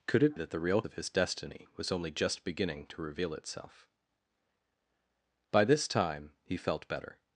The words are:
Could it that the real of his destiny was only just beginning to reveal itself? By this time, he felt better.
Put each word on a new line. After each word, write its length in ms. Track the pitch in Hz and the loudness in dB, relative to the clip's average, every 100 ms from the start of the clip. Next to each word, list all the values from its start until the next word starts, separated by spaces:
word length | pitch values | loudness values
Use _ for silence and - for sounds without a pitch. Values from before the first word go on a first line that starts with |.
| - | 4
Could 160 | 117 | 4
it 140 | 147 | 4
that 160 | 110 80 | 2 -6
the 100 | 80 | -2
real 220 | 85 101 | 2 0
of 100 | - | 0
his 140 | - - | -8 -2
destiny 580 | 92 90 - 76 - - - | 2 2 0 -8 -12 -16 -10
was 140 | - | -4
only 200 | 92 82 | -2 -4
just 340 | 76 92 - | 0 -2 -2
beginning 420 | - 82 92 73 71 | -6 -2 -4 -4 -10
to 140 | - | -8
reveal 320 | 78 76 87 | -8 -4 -4
itself? 540 | 78 - - - - - _ _ _ _ _ _ _ _ _ _ _ _ _ _ _ _ | -4 -10 -12 -14 -20 -20 _ _ _ _ _ _ _ _ _ _ _ _ _ _ _ _
By 140 | 104 | 4
this 220 | 104 151 - | 6 4 4
time, 460 | 117 85 73 73 _ | 0 0 -2 -10 _
he 140 | _ 90 | _ -4
felt 300 | - 78 - | -2 -2 -4
better. 300 | 73 - - _ | -8 -8 -18 _